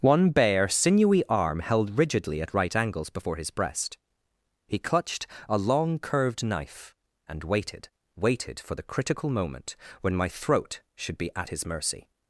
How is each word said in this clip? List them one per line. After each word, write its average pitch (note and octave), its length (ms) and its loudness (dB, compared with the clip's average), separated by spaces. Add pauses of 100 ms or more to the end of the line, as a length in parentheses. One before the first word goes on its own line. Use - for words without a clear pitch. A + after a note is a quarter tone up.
One D#3 300 6
bare, G2+ 360 4
sinewy G3+ 600 4
arm E2+ 300 2
held A2 400 0
rigidly F#2+ 420 0
at D#2+ 160 -4
right F#2 200 0
angles A2 340 -2
before E2+ 260 -6
his D#2 160 -8
breast, - 460 -4 (680)
he G#2 140 -4
clutched - 480 -2 (220)
a G#2+ 100 2
long D3+ 400 0
curved C3 460 -2
knife F2+ 500 -6 (320)
and D#2 160 -10
waited G2 460 -4 (260)
waited A2 460 -4
for - 160 -8
the - 80 -12
critical - 460 -4
moment F2 460 -4 (260)
when F#2 120 0
my F2+ 140 0
throat - 540 -2 (120)
should - 240 -10
be E2+ 180 -4
at F2+ 140 -6
his F2 180 -8
mercy! - 440 -6 (200)